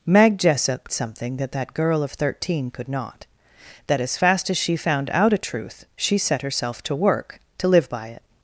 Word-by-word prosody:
Mag 210 +4 +7
Jessup 145 -8 +2
something 120 +2 -4
that 135 -1 -5
that 130 -2 -6
girl 160 -1 +1
of 140 - -5
thirteen 145 -1 -3
could 125 0 -11
not: 135 -4 -7 0.6
that 145 -3 +1
as 125 +1 -2
fast 185 +1 +3
as 185 - 0
she 170 0 +1
found 140 -4 -1
out 210 +6 +4
a 205 - +3
truth - - -8
she 205 -1 +1
set 155 -7 0
herself 120 -4 -3
to 145 - -3
work 195 +5 0 0.2
to 185 - 0
live 170 -8 +5
by 115 -2 -8
it. 115 - -16
145 Hz, 200 wpm, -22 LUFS, 130-180 Hz, 0.6 s, Mag